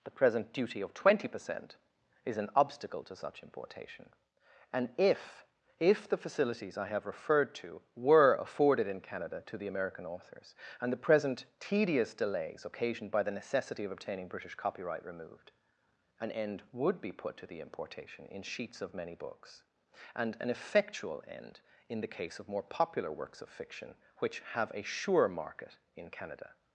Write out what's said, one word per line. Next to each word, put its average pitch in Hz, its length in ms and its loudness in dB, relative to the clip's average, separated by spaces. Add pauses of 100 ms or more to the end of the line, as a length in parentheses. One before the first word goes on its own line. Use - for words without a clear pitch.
The - 80 -12
present 113 400 4
duty 117 300 -4
of 92 120 -6
twenty 202 340 6
percent - 480 -6 (500)
is 113 120 0
an 104 180 -2
obstacle 135 480 2
to 95 120 -12
such - 280 -10
importation, - 640 -14 (640)
and 123 240 0
if - 480 2 (360)
if 196 280 4
the - 80 2
facilities 120 600 -2
I 101 120 -4
have 104 180 -2
referred 143 500 4
to 82 240 -12 (140)
were 135 400 10
afforded 120 540 4
in 95 120 -4
Canada 87 460 -6
to 113 100 -8
the 98 120 -6
American 95 360 -4
authors, - 500 -12 (260)
and 123 120 0
the 120 140 -4
present 143 400 4 (140)
tedious 175 540 2
delays 92 500 -4
occasioned 113 480 -4
by 104 100 4
the 95 80 0
necessity 107 540 -2
of 95 80 -4
obtaining 95 340 -8
British 90 300 -10
copyright 90 480 -4
removed, 85 480 -14 (680)
an 113 120 -6
end 104 400 -6
would 156 280 0
be 95 120 -6
put - 260 -8
to - 80 -14
the 82 140 -12
importation - 680 -12
in 98 160 -10
sheets - 400 -8
of 90 120 -8
many 85 200 -8
books, - 500 -12 (500)
and 113 260 -2
an 123 100 -2
effectual 117 760 0
end - 340 -14 (280)
in 113 120 -4
the 110 140 -6
case 87 240 -8
of 95 100 -12
more 101 160 -4
popular 113 480 -2
works 71 300 -8
of - 80 -16
fiction, - 440 -14 (240)
which - 220 -2
have 110 340 -2
a 104 80 -4
sure 151 460 4
market 82 500 -8 (160)
in 85 160 -12
Canada. - 460 -12 (180)